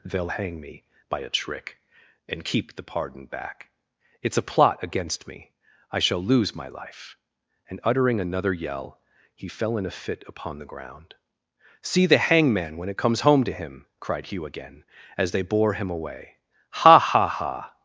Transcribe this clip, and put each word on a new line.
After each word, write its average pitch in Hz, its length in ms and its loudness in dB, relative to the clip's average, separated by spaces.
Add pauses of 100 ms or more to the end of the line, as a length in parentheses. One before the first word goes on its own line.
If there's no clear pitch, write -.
'They'll 90 260 -4
hang 85 340 -8
me 73 240 -16 (240)
by 73 120 -4
a 64 80 -10
trick, - 480 -8 (520)
and 82 160 -8
keep - 300 -2
the - 80 -12
pardon 67 420 -8
back. - 440 -12 (520)
It's - 160 -2
a 113 60 2
plot - 400 4
against 87 440 -6
me. - 260 -18 (380)
I 98 80 -2
shall 90 240 0
lose 110 320 2
my 69 120 -8
life!' - 500 -16 (520)
And 95 140 -8
uttering 123 380 2
another 92 320 0
yell, 71 460 -8 (360)
he 95 140 -12
fell 113 300 -2
in 98 80 -2
a 87 60 -4
fit - 360 -10
upon 76 320 -12
the 73 100 -16
ground. 69 460 -16 (680)
'See 185 240 2
the 147 120 6
hangman 110 600 2
when 90 120 -6
it 98 80 -6
comes 117 240 0
home 143 240 6
to 92 80 -4
him!' 71 320 -10 (140)
cried 76 280 -6
Hugh 85 180 -6
again, 73 380 -14 (340)
as 92 140 -2
they 95 120 -2
bore 107 300 2
him 95 160 -4
away 76 460 -10 (360)
'Ha 160 280 10
ha 104 280 2
ha! - 440 -6 (120)